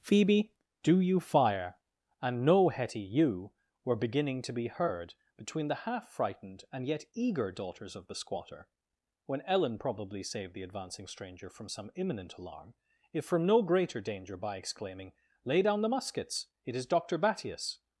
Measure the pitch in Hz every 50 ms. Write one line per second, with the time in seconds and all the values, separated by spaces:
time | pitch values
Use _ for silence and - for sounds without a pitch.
0 | _ - 208 202 208 185 208 208 214 - _ _ _ _ _ _ - 151 170 185
1 | 185 180 185 180 - - - 147 127 110 101 95 90 90 90 _ _ _ _ _
2 | _ _ _ _ - 127 127 120 123 151 180 196 190 165 - - 123 - - 110
3 | 101 92 104 143 165 139 98 90 95 104 _ _ _ _ _ _ _ 127 120 107
4 | 120 117 110 143 147 143 131 131 120 - 123 120 117 - - - 175 170 95 85
5 | 85 85 - _ _ _ _ - 110 - - 156 151 147 147 - - 226 247 233
6 | - - - - 123 104 98 _ - 95 95 98 - _ - 131 127 131 156 151
7 | - _ _ 226 240 254 202 143 110 95 95 - 101 90 - - 107 92 - 98
8 | 90 _ 98 - - - 98 87 80 - - 76 - _ _ _ _ _ _ _
9 | _ _ _ _ _ - 135 143 - 185 185 196 170 123 113 101 - 135 107 104
10 | 104 95 104 98 95 - - 110 95 90 90 95 95 90 95 101 92 90 - -
11 | 98 - - - 101 92 92 90 - 90 - - 113 98 - - 101 107 _ 180
12 | 185 190 139 101 90 87 - - 90 85 78 - - 107 - _ _ _ _ _
13 | _ _ - 160 143 - 185 165 170 180 214 240 214 165 175 190 180 - - 120
14 | 98 113 104 95 90 98 98 90 101 104 98 95 92 - - - 107 95 92 95
15 | 95 92 _ _ _ _ _ _ _ 123 143 180 190 208 208 208 214 220 247 262
16 | - - - - 98 - - - - _ _ _ _ 131 120 127 123 _ 175 170
17 | 165 - 180 156 175 220 208 - - 113 80 - - - - _ _ _ _ _